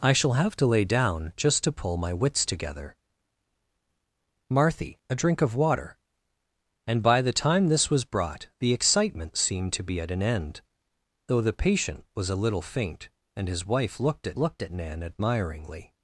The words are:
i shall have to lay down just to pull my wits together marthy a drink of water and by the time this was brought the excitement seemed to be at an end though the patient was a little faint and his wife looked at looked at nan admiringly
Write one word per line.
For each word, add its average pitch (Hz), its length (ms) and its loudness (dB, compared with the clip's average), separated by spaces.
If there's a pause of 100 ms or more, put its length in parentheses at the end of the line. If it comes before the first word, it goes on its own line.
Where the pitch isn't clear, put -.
i 135 100 6
shall 135 200 2
have 165 220 2
to - 100 2
lay 113 180 6
down 92 540 0
just - 260 2
to 156 80 0
pull 90 240 -4
my 85 160 -2
wits 101 320 0
together 71 520 -6 (1500)
marthy 139 480 0 (140)
a 135 40 2
drink 165 280 2
of 113 120 0
water 147 440 0 (880)
and 117 160 0
by 120 180 6
the 127 100 2
time 175 360 4
this 156 240 2
was 139 120 2
brought 87 440 -4 (120)
the 123 140 2
excitement 120 640 0
seemed 92 360 -2
to - 100 -6
be 90 180 -4
at 85 80 -6
an 92 140 -2
end 95 380 -2 (680)
though 123 140 2
the 110 120 2
patient - 500 0 (120)
was 95 160 -4
a 95 100 0
little 104 220 0
faint - 460 -6 (260)
and 98 120 -4
his 87 160 -4
wife 110 360 -2
looked 147 260 -2
at - 140 -6
looked 156 240 -4
at 85 140 -8
nan 82 300 -6
admiringly 85 920 -6 (100)